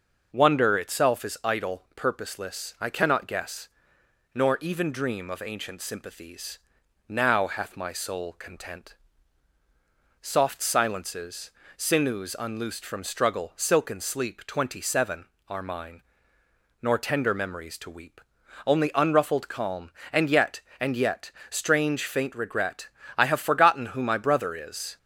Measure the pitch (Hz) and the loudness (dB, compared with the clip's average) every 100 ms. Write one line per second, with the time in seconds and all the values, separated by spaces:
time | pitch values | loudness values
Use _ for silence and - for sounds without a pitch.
0 | _ _ _ 113 151 143 117 101 90 - | _ _ _ 6 6 8 4 2 -2 2
1 | 139 117 107 - 113 110 95 92 _ - | 2 2 -4 -4 -2 0 -2 -6 _ -2
2 | 131 - 104 - 95 - - - 120 - | -2 -2 -12 -8 -10 -8 -12 -8 -8 0
3 | 151 135 - 95 85 - - _ _ _ | 2 2 0 -6 -6 -12 -14 _ _ _
4 | _ _ _ 120 135 131 165 170 170 131 | _ _ _ 2 2 2 -2 -2 -2 -2
5 | 135 104 90 90 104 104 - 92 - 104 | -4 -4 -6 -8 -8 -8 -10 -10 -10 -10
6 | 98 - 85 87 - - _ _ _ _ | -12 -16 -18 -14 -14 -14 _ _ _ _
7 | _ 107 123 110 95 - 98 - 90 85 | _ 2 4 4 2 -2 -8 -8 -8 -6
8 | - 92 87 - - 85 - 87 - - | -6 -6 -8 -12 -18 -14 -14 -14 -16 -20
9 | _ _ _ _ _ _ _ _ _ _ | _ _ _ _ _ _ _ _ _ _
10 | _ _ - 151 135 - - 127 117 98 | _ _ 0 2 2 0 0 2 2 -2
11 | 90 90 87 - - _ - - - 160 | -8 -10 -10 -12 -16 _ -20 -8 2 2
12 | 139 107 92 - 113 110 117 - - 98 | 2 -2 -6 -8 -6 -6 -6 -8 -10 -8
13 | 92 - 117 98 85 - - 160 - 98 | -8 0 0 0 -8 -6 2 2 2 -8
14 | - 135 120 - - 143 131 98 - 131 | -8 -4 -6 -6 -6 -4 -4 -4 0 2
15 | 123 85 85 _ _ 98 92 87 82 85 | 0 -2 -10 _ _ -8 -6 -8 -8 -16
16 | _ _ _ _ _ _ _ _ 120 117 | _ _ _ _ _ _ _ _ 0 0
17 | - 143 120 101 95 87 82 - - 85 | 2 0 2 0 -2 -6 -10 -14 -14 -14
18 | 85 - _ _ _ - - 156 151 - | -18 -20 _ _ _ -6 2 4 4 4
19 | 156 156 147 143 - - 104 92 87 - | 6 6 4 -2 -2 -4 -2 -4 -10 -18
20 | - 151 156 147 113 - _ - 131 120 | -2 0 4 4 4 -2 _ -4 -2 0
21 | 120 - - - - - - 151 151 143 | 0 -2 -10 -20 -10 -6 2 4 4 0
22 | - 135 135 117 110 110 92 - - _ | -2 -2 -2 -4 -4 -2 -2 -4 -20 _
23 | - - 131 151 - 147 170 139 113 131 | -6 2 2 2 2 6 6 6 -6 -2
24 | 120 110 135 147 95 82 76 - - - | 0 2 4 2 2 -6 -10 -10 -10 -12